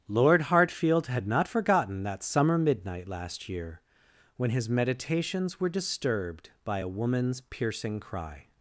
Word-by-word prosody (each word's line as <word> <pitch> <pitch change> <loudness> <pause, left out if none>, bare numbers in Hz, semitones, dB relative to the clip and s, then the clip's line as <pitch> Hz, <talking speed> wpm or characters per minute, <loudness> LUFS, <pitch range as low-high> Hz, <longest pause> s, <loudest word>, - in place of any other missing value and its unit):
Lord 145 +11 +6
Hartfield 165 -1 +4
had 125 -4 -3
not 145 - +2
forgotten 185 - +1
that 95 -1 -6
summer 155 +4 +3
midnight 100 - -1
last 90 -2 -8
year, 85 -2 -9 0.5
when 125 -1 -1
his 115 -1 -2
meditations 165 +10 -1
were 180 -1 +1
disturbed 115 - -3
by 100 -2 -3
a 95 -1 -5
woman's 125 +6 -1
piercing 110 -3 -5
cry. 80 -9 -10
125 Hz, 140 wpm, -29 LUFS, 95-165 Hz, 0.5 s, Lord